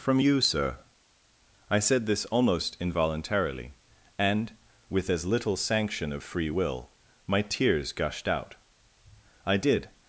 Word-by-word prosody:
"From 130 Hz, 0 st, +3 dB
you, 140 Hz, 0 st, +5 dB
sir." 70 Hz, -, +3 dB, 0.9 s
I 105 Hz, +1 st, +3 dB
said 115 Hz, +1 st, +3 dB
this 105 Hz, -1 st, +1 dB
almost 115 Hz, -8 st, +1 dB
involuntarily, 80 Hz, -7 st, -1 dB, 0.4 s
and, 105 Hz, +2 st, +1 dB, 0.4 s
with 95 Hz, -1 st, -1 dB
as 90 Hz, -2 st, 0 dB
little 115 Hz, -1 st, 0 dB
sanction 105 Hz, -9 st, -1 dB
of 70 Hz, -, -7 dB
free 80 Hz, 0 st, -4 dB
will, 65 Hz, -4 st, -3 dB, 0.4 s
my 100 Hz, +1 st, +3 dB
tears 105 Hz, 0 st, +1 dB
gushed -, -, -4 dB
out. -, -, -2 dB, 0.9 s
I 95 Hz, +2 st, +3 dB
did 100 Hz, -, +2 dB
100 Hz, 130 wpm, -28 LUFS, 80-110 Hz, 0.9 s, you